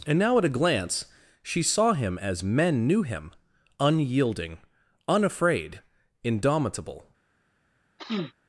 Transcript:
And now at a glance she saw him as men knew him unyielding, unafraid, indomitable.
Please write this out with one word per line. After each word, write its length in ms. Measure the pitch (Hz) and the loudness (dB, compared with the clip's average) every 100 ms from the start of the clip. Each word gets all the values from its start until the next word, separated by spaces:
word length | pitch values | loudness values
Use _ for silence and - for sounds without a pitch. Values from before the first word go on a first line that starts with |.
| 151 | 0
And 100 | 156 | 0
now 200 | 214 247 | 4 4
at 80 | |
a 40 | 170 | 2
glance 640 | 120 175 120 87 - - - _ _ | 2 2 0 -2 -6 -8 -20 _ _
she 180 | - 175 | -6 -2
saw 320 | 160 - 226 | 0 2 2
him 240 | 170 104 90 | 2 -2 -2
as 240 | 95 87 | -4 -4
men 440 | 95 123 175 135 117 | 0 2 2 2 2
knew 160 | 208 | 0
him 280 | 151 87 78 - _ _ _ - | 0 -6 -10 -20 _ _ _ 0
unyielding, 800 | 143 160 139 131 123 98 82 80 - _ _ _ - | 2 2 2 0 0 -2 -8 -12 -20 _ _ _ 0
unafraid, 720 | 196 202 - 170 127 78 - _ _ _ _ | 2 2 0 0 0 -4 -16 _ _ _ _
indomitable. 840 | 120 110 131 156 123 - 80 69 - _ _ _ _ _ _ _ _ _ - 214 147 _ | -2 0 2 2 0 -4 -12 -14 -20 _ _ _ _ _ _ _ _ _ -8 -6 -6 _